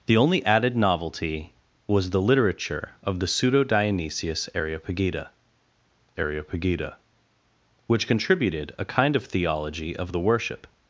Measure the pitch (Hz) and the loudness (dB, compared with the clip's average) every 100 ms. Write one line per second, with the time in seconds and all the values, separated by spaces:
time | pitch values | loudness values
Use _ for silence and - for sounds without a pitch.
0 | - 110 143 185 104 107 123 123 101 85 | 4 4 6 2 4 2 2 2 2 2
1 | 82 - 82 78 - _ _ _ - 101 | -2 -6 -6 -6 -8 _ _ _ 0 0
2 | 92 95 101 135 107 - - 76 - - | 2 0 4 4 2 0 -6 -8 -8 -8
3 | - 92 92 - 127 135 131 107 104 95 | -6 -2 -2 0 2 2 2 2 2 0
4 | 80 - 82 78 - - 78 80 - 92 | -4 -6 -4 -6 -6 -4 -4 -6 -6 -2
5 | 95 82 - _ _ _ _ _ _ _ | -2 -2 -10 _ _ _ _ _ _ _
6 | _ - 78 76 76 87 92 85 71 - | _ -6 -4 -4 -6 -4 -2 -2 -6 -12
7 | _ _ _ _ _ _ _ _ - 117 | _ _ _ _ _ _ _ _ -2 0
8 | - 110 - 180 107 78 73 - 95 - | 2 0 2 2 2 -2 -8 -8 -2 2
9 | 139 139 - 95 85 78 76 78 80 85 | 2 0 -2 -2 0 0 -4 -6 -8 -6
10 | 90 90 92 117 - - - _ | -4 0 2 0 -2 -10 -16 _